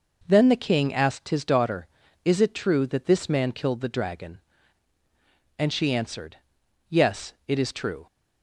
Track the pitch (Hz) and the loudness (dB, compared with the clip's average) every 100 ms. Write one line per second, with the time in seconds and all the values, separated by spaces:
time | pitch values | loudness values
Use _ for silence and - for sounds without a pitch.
0 | _ _ - 202 254 247 - 156 139 - | _ _ 4 6 6 4 2 0 2 2
1 | 135 - - 151 - 131 117 95 87 _ | 0 0 -6 -4 2 2 2 -4 -10 _
2 | _ _ 170 180 214 - 196 147 135 135 | _ _ -2 2 0 0 0 0 0 -4
3 | - 185 - 143 127 - 139 120 127 127 | 0 0 2 -2 -2 -2 -4 -4 -4 -4
4 | 95 87 85 87 _ _ _ _ _ _ | -6 -8 -14 -18 _ _ _ _ _ _
5 | _ _ _ _ _ - 156 - 151 120 | _ _ _ _ _ -6 -4 -2 -2 -2
6 | 113 - 80 - _ _ _ _ _ 160 | -4 -10 -16 -20 _ _ _ _ _ 2
7 | 127 95 - _ - 139 127 - 113 73 | 2 0 -16 _ -6 -2 -2 -4 -8 -8
8 | - _ _ _ | -16 _ _ _